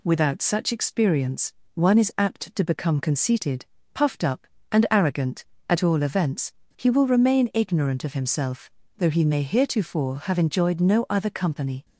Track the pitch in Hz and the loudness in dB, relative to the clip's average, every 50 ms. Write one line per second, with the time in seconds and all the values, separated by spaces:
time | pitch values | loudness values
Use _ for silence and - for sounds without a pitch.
0 | _ 170 165 156 156 143 135 - - - - 214 - - 240 220 - - _ - | _ 0 2 2 2 0 0 -2 -4 -2 -2 -2 -2 -4 -4 -4 -6 -6 _ 0
1 | 220 196 165 143 131 127 131 - - - _ - - - _ 165 165 185 208 226 | 2 2 2 2 0 -2 -4 -6 -8 -10 _ -18 -20 -12 _ 0 2 4 4 4
2 | 220 - - - 202 190 - - - - _ - 175 - 165 - - 175 156 147 | 4 2 0 -2 -2 -2 -2 -8 -16 -8 _ -4 -2 -2 -2 -2 0 -2 -2 0
3 | - 156 143 - - - 233 226 - 143 131 127 - _ - - _ _ _ - | 0 -2 -2 -2 0 -2 -2 -2 -2 -4 -6 -6 -8 _ -20 -20 _ _ _ 0
4 | 294 277 - _ 175 139 131 - _ _ _ - - _ - 220 214 - 220 208 | 0 0 0 _ -2 -2 -2 -4 _ _ _ -20 -10 _ 2 2 2 4 2 2
5 | 180 147 - - 135 127 - - - - - - _ - 175 170 185 170 165 151 | 2 2 0 -2 -4 -4 -4 -8 -18 -20 -20 -18 _ -2 0 2 2 2 2 2
6 | 147 143 147 196 170 139 135 - - - _ - - _ _ _ - 247 233 277 | 0 0 0 0 0 0 -2 -6 -8 -12 _ -20 -20 _ _ _ 0 2 2 2
7 | 277 254 254 240 247 262 269 269 254 220 - 220 220 - 180 156 143 139 131 131 | 2 4 4 4 4 4 4 2 0 0 0 -2 0 0 0 0 0 0 -2 -2
8 | - 143 - 139 131 123 - - 139 131 127 - - - _ - - _ _ - | -4 -6 -4 -4 -4 -4 -2 -2 -2 -4 -4 -8 -12 -20 _ -20 -20 _ _ -2
9 | 175 165 147 170 160 151 147 147 139 135 175 240 277 - - 226 180 - - 165 | -2 0 2 2 2 2 2 0 -2 0 0 0 0 2 0 -4 -4 -2 -4 -4
10 | 135 131 135 143 - - 185 180 165 156 - 185 175 175 175 165 175 185 208 226 | -2 -2 -4 -6 -4 -2 0 0 0 0 0 0 0 0 2 2 2 2 2 2
11 | 226 _ 208 202 180 214 _ - 180 165 147 - 139 135 131 131 _ _ _ | 0 _ -4 -2 -2 -4 _ -2 -4 -2 -2 -2 -4 -6 -6 -8 _ _ _